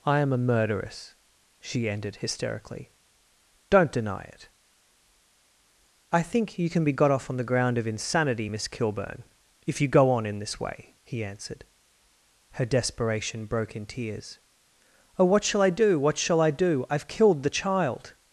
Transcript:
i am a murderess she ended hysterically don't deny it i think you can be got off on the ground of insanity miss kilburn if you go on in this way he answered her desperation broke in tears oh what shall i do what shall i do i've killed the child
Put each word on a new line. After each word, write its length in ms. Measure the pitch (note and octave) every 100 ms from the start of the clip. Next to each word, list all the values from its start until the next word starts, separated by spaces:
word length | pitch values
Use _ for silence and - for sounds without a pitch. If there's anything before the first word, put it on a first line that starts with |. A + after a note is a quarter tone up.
i 160 | - C#3+
am 140 | C#3
a 40 | B2+
murderess 760 | B2 A#2 G#2+ G2+ - - - _ _ _ _ _
she 280 | - B2+ A2+
ended 300 | G#2 G#2 -
hysterically 720 | A#2 - A#2+ A2 - A2 B2 _ _ _ _ _ _ _ _
don't 220 | G3 D#3+
deny 300 | B2 G#2+ F#2
it 280 | - - - _ _ _ _ _ _ _ _ _ _ _ _ _ _ _ _
i 120 | E3+
think 340 | E3 A#3+ G#3+ -
you 140 | E3+
can 120 | E3+
be 100 | D3+
got 180 | C3+ D3
off 180 | C3+ -
on 80 | B2+
the 60 |
ground 340 | A#2 B2 B2 A#2+
of 80 |
insanity 640 | A2+ G#2+ - E3 D3 A#2 G#2+
miss 220 | G#2+ -
kilburn 560 | - A2+ G#2 F#2+ - - _ _ _ -
if 140 | -
you 80 | C#3+
go 200 | D3 C3
on 140 | B2
in 140 | A2 G#2
this 220 | G#2 -
way 340 | G#2+ - - _
he 220 | - A#2+
answered 400 | G2+ G2 - A#2 - _ _ _ _ _ _ _ _
her 140 | -
desperation 800 | B2 C3 - - A2+ G#2+ - A2+ G#2+
broke 280 | A#2 G#2+
in 120 | A2+ G#2
tears 520 | - A2+ G#2 - - _ _ _ _ _ _ _ -
oh 60 |
what 180 | F3+ G#3
shall 200 | - G#3
i 80 | F#3+
do 280 | F3 G#3+ D#3+
what 180 | C#3+ D3+
shall 240 | - E3
i 100 | D#3+
do 360 | C#3+ F3+ C#3+ B2
i've 200 | D3 -
killed 340 | - A3 D#3
the 80 | C3+
child 640 | - G3 F#3+ D3+ A2 - - _